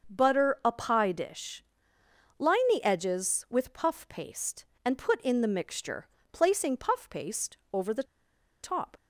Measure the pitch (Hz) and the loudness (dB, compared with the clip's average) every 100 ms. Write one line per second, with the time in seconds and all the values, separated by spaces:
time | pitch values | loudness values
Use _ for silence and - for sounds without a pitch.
0 | - 196 262 269 277 269 240 233 - 226 | -14 2 4 6 2 2 0 -2 2 2
1 | 202 170 143 - - - _ _ _ _ | 2 0 -8 -10 -14 -14 _ _ _ _
2 | _ _ _ _ 302 403 508 392 214 185 | _ _ _ _ 2 4 4 4 2 0
3 | 185 180 190 - - 240 - - 330 - | 0 -2 -2 -4 0 -2 -2 -2 -2 -2
4 | - - - - - - - _ 247 262 | -14 -12 -12 -8 -8 -10 -20 _ -4 -2
5 | - 453 269 247 226 190 - - - - | 0 0 2 0 0 -2 -6 -10 -8 -10
6 | - _ _ - 349 403 311 254 - 494 | -12 _ _ 0 2 2 -2 -2 -2 -2
7 | - 151 151 - - - _ 190 190 220 | -4 -10 -8 -8 -10 -12 _ -4 -2 -4
8 | 262 _ _ _ _ _ - 359 - - | -6 _ _ _ _ _ -6 -6 -6 -12